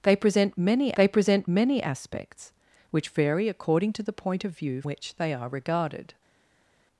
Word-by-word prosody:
They 195 -1 +7
present 200 -1 +2
many 230 +9 +2
they 195 -1 +7
present 200 -2 +3
many 235 +9 +2
aspects 130 - -9 0.4
which 155 -1 -2
vary 155 +7 +1
according 180 +1 0
to 215 +1 -7
the 220 - -5
point 190 -2 -5
of 185 -7 -7
view 135 -4 -5
which 145 -1 -8
they 160 -3 -2
are 120 -2 -7
regarded. 160 +4 -4
185 Hz, 165 wpm, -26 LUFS, 155-205 Hz, 0.4 s, They